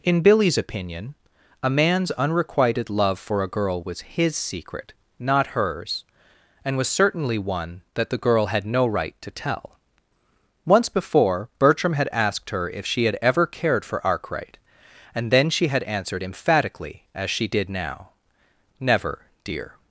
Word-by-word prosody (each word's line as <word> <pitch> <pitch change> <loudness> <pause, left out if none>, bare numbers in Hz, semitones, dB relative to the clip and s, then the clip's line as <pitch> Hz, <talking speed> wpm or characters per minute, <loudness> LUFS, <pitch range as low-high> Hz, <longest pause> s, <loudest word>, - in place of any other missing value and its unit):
In 175 -1 +3
Billy's 200 -3 +7
opinion, 95 +5 -6 0.5
a 130 - +1
man's 170 +7 +3
unrequited 130 -5 +1
love 100 -2 +1
for 100 0 -2
a 95 - -5
girl 95 -4 -2
was 90 0 -8
his 165 -2 -1
secret, 90 - -6 0.3
not 135 +2 +2
hers, - - -3 0.6
and 135 0 -1
was 130 -1 0
certainly 165 - +2
one 90 -3 -5
that 115 - -2
the 125 - -2
girl 115 -3 +3
had 105 -3 -1
no 125 +3 +2
right 105 -2 -2
to - - -11
tell. - - -7 0.9
Once 210 +7 +6
before 115 - +2
Bertram 155 +5 +5
had 145 -2 0
asked 105 -3 -1
her 90 -4 -3
if 100 +2 -9
she 120 - +1
had 110 -3 +1
ever 130 +9 +4
cared - - -1
for - - -5
Arkwright, - - -3 0.6
and 115 0 -4
then 135 +6 +6
she 170 - +3
had 135 -3 0
answered 95 -3 -4
emphatically, 95 0 0
as - - -5
she 115 - 0
did 100 -3 -1
now: 90 -9 -7 0.7
"Never, - - 0 0.2
dear." - - -8
115 Hz, 155 wpm, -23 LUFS, 100-150 Hz, 0.9 s, Billy's